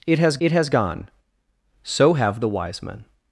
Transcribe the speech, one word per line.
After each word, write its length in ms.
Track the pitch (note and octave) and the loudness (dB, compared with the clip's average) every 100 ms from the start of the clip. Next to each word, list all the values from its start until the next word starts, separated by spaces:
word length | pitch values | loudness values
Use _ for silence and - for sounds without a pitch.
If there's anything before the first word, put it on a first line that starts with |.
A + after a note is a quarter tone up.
| - | 0
It 100 | D#3+ | 2
has 200 | E3 C#3 | 2 2
it 100 | E3 | 0
has 200 | E3+ D3 | 2 2
gone 420 | C3 F#2+ E2+ F#2 _ _ _ _ _ _ _ | 0 0 -6 -14 _ _ _ _ _ _ _
so 300 | - - C#3+ | -12 2 4
have 260 | D#3 G#2+ A2 | 4 0 0
the 80 | A2+ | -4
wise 320 | G2 E2+ - | -4 -6 -10
men. 240 | F#2 G#2+ A2 _ _ | -14 -14 -20 _ _